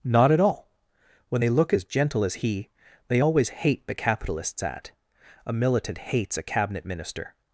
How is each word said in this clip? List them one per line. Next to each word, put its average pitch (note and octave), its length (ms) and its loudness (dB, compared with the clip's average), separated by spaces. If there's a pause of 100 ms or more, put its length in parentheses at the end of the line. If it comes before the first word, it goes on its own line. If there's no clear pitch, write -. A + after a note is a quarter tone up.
"Not B2 280 6
at D#3 80 6
all. F#3+ 300 2 (600)
When B2 140 0
they A#2+ 100 2
look D3 240 4
as F#2+ 120 0
gentle C#3 380 0
as F#2 120 0
he G#2 340 -4 (400)
they B2 120 2
always D3 320 2
hate - 360 -2
the A#2 80 -8
capitalists - 680 -4
at - 280 -10 (560)
a B2 60 -6
militant A#2 460 -2
hates - 380 -4
a - 60 -6
cabinet G2+ 420 -4
minister. E2+ 500 -10 (180)